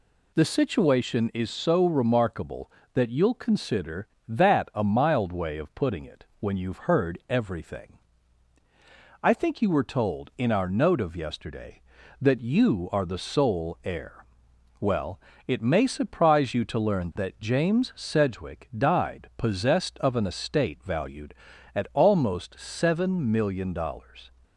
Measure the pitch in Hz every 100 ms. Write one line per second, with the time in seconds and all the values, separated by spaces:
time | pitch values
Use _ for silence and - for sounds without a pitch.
0 | _ _ _ - 156 - 294 - 165 127
1 | - 120 113 - 117 - - 175 180 151
2 | 117 120 117 - 76 65 - _ _ -
3 | 120 127 202 240 - 208 - 107 78 80
4 | - _ - 113 190 147 - 104 104 110
5 | 156 143 92 87 80 76 76 - 135 80
6 | 69 - - _ 104 98 92 92 - 165
7 | 85 90 - 123 104 87 - 60 - _
8 | _ _ _ _ _ _ _ _ - -
9 | - - 175 233 339 - 208 151 123 131
10 | 107 71 71 - 123 104 92 98 165 165
11 | 90 82 78 - 87 - 62 - _ -
12 | - - 135 123 117 165 247 101 90 101
13 | 90 90 - - 135 90 82 85 101 82
14 | - - - _ _ _ _ _ 101 85
15 | 69 - - - - 120 113 175 254 -
16 | 240 - 165 151 131 123 110 113 107 98
17 | 87 - 95 - 104 131 170 226 254 -
18 | - 156 147 101 71 76 - 110 135 170
19 | 95 - - - 113 95 117 175 - -
20 | 135 123 98 - - 156 110 71 95 80
21 | 69 71 73 - - - - - - 139
22 | 180 190 117 90 - - - - 170 165
23 | 185 185 123 110 104 95 92 85 80 58
24 | - - - _ _